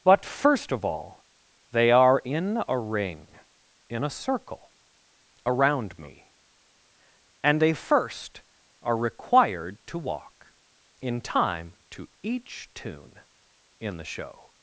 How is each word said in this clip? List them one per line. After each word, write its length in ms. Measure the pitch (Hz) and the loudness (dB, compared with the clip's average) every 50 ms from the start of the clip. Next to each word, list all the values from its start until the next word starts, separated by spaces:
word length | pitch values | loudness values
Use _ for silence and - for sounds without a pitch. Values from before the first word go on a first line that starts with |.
| _ | _
But 220 | 185 196 196 - | 6 6 6 4
first 460 | - - - - 294 294 - - - | -14 -10 2 2 4 4 2 0 -4
of 120 | 139 107 92 | -4 -2 -2
all 420 | 92 80 78 78 85 - - _ _ _ _ _ _ _ _ _ _ | -4 -4 -4 -8 -12 -18 -20 _ _ _ _ _ _ _ _ _ _
they 200 | 117 117 117 117 | 2 4 6 8
are 280 | 120 127 127 127 131 131 | 8 8 8 6 6 4
in 440 | - 123 139 160 180 196 220 233 - | 0 -4 -4 -4 -2 -2 -4 -4 -2
a 120 | - 131 127 | -2 -2 -2
ring 480 | 113 107 110 104 101 92 80 78 - _ - - _ _ _ _ _ _ _ _ _ _ | -2 -2 -2 -2 -2 -4 -6 -10 -16 _ -20 -20 _ _ _ _ _ _ _ _ _ _
in 140 | 117 117 135 | -4 -4 -4
a 60 | 147 | -4
circle 640 | - - - - 269 226 _ - - - - _ _ _ _ _ _ _ _ _ _ _ _ _ _ _ _ | -6 -6 -4 -4 -4 -4 _ -10 -16 -16 -16 _ _ _ _ _ _ _ _ _ _ _ _ _ _ _ _
around 540 | 123 127 123 139 143 147 135 110 92 - - | -2 2 4 4 4 4 0 -4 -6 -10 -14
me, 340 | 76 71 - - _ _ _ _ _ _ _ _ _ _ _ _ _ _ _ _ _ _ _ _ _ _ _ _ - | -16 -18 -18 -20 _ _ _ _ _ _ _ _ _ _ _ _ _ _ _ _ _ _ _ _ _ _ _ _ 0
and 180 | 147 147 156 | 2 2 4
they 120 | 156 160 160 | 2 2 0
first 680 | - - - 302 247 135 117 - - - - _ - _ _ _ _ _ _ _ _ | -2 0 2 2 2 2 -2 -10 -14 -16 -16 _ -20 _ _ _ _ _ _ _ _
are 160 | - 120 117 | -2 -2 0
required 880 | 113 117 117 - - - - - 254 220 127 95 85 82 90 101 - _ | 0 0 -4 -4 -8 -4 4 4 4 4 4 -2 -6 -8 -10 -12 -12 _
to 140 | - - 170 | -10 -10 -8
walk 480 | 156 110 78 71 - - _ _ - - _ _ _ _ _ _ _ _ _ _ | -6 -6 -6 -8 -8 -16 _ _ -20 -20 _ _ _ _ _ _ _ _ _ _
in 200 | - 127 120 120 | -6 -4 -4 -4
time 540 | - - - 262 185 107 87 82 82 85 87 _ _ _ | -6 -4 -2 -2 0 0 -2 -6 -10 -14 -16 _ _ _
to 180 | - - 87 _ _ _ - | -16 -16 -16 _ _ _ -8
each 460 | 214 247 247 - - - - - _ _ | -6 -6 -6 -8 -12 -18 -18 -18 _ _
tune 460 | - - 113 80 73 71 - - - - _ _ _ _ _ _ _ _ _ _ _ | -12 -12 -12 -12 -12 -18 -20 -20 -20 -20 _ _ _ _ _ _ _ _ _ _ _
in 180 | 113 104 92 | -8 -8 -8
the 80 | 82 80 | -8 -12
show. 460 | - - - 80 64 - - - _ _ _ | -12 -10 -10 -12 -12 -14 -20 -20 _ _ _